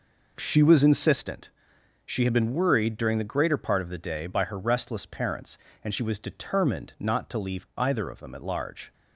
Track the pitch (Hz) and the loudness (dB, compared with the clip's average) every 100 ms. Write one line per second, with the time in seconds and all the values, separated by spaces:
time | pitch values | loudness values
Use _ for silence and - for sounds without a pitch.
0 | _ _ _ - - 151 147 156 147 147 | _ _ _ -10 2 6 8 8 8 6
1 | - 139 - 67 - _ _ _ _ _ | 4 2 -2 -10 -16 _ _ _ _ _
2 | - - 120 117 113 139 185 123 110 107 | -8 -2 2 2 0 0 2 2 0 0
3 | 113 110 107 139 160 151 - 98 87 87 | 0 0 -2 -2 0 -2 0 -2 -2 -6
4 | 87 78 87 101 92 101 107 123 - 110 | -4 -4 -4 -2 -2 -4 -2 -2 -2 -8
5 | - - 117 82 - - - _ 107 - | -8 -6 -4 -4 -8 -12 -14 _ -6 -4
6 | 110 104 101 - - 196 165 82 58 _ | -2 -4 -6 -12 -4 0 0 -2 -8 _
7 | 107 117 - 117 95 92 - - 127 123 | -2 -2 -2 -6 -4 -6 -10 -4 -2 -2
8 | 78 60 69 65 82 87 50 - - _ | -4 -8 -12 -10 -6 -6 -6 -12 -20 _
9 | _ | _